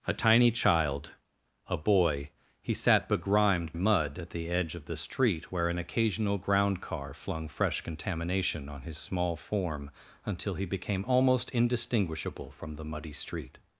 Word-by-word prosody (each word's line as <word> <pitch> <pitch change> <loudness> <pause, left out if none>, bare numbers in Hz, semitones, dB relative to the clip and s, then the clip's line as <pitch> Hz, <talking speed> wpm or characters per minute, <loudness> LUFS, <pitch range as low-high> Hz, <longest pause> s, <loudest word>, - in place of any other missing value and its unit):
A - - +1
tiny 115 +2 +7
child, 80 - +2 0.6
a - - -1
boy, 75 -6 +2 0.3
he - - -2
sat - - +4
begrimed 100 -5 +2
mud 90 -5 +2
at 90 -1 -8
the 85 0 -4
edge 85 -2 0
of - - -9
the - - -5
street 105 -11 0
where 85 -2 0
an 85 - -2
occasional 100 +2 0
ground 100 0 +2
car 70 0 -6
flung 80 0 -5
fresh - - -1
contamination 85 -1 -2
on 70 -1 -9
his 75 +2 -8
small 90 +1 -1
form 80 -6 -3 0.3
until - - -3
he 100 - -2
became 95 +1 -3
almost 130 0 +3
indistinguishable 115 -9 0
from 75 -1 -9
the 80 - -8
muddy 75 0 -7
street. 75 -3 -5
90 Hz, 155 wpm, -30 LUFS, 80-100 Hz, 0.6 s, tiny